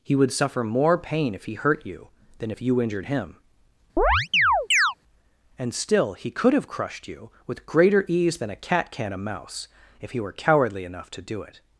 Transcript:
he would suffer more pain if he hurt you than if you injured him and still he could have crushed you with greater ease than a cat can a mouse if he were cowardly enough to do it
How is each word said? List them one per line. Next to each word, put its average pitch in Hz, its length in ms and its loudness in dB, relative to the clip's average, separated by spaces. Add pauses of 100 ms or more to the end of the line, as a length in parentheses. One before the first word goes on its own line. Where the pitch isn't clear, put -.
he 143 120 0
would 135 180 4
suffer 131 300 -2
more 131 340 2
pain 151 380 -4
if - 100 -16
he 110 80 -8
hurt 147 320 -2
you 90 240 -14 (300)
than 110 120 -6
if 107 140 -8
you 123 180 2
injured 104 260 -4
him 123 300 -4 (2250)
and 123 160 -4
still 151 380 0
he 120 180 -8
could 262 220 2
have 247 140 0
crushed - 400 -8
you 78 240 -14 (160)
with - 200 -10
greater 190 400 6
ease 170 300 0
than 107 140 -6
a 92 40 -8
cat - 360 -2
can 101 220 -6
a 95 40 -8
mouse 98 500 -10 (340)
if - 120 -12
he 120 80 -2
were 98 120 -6
cowardly 113 520 2
enough 87 260 -12
to - 100 -12
do 98 220 -8
it - 180 -18 (180)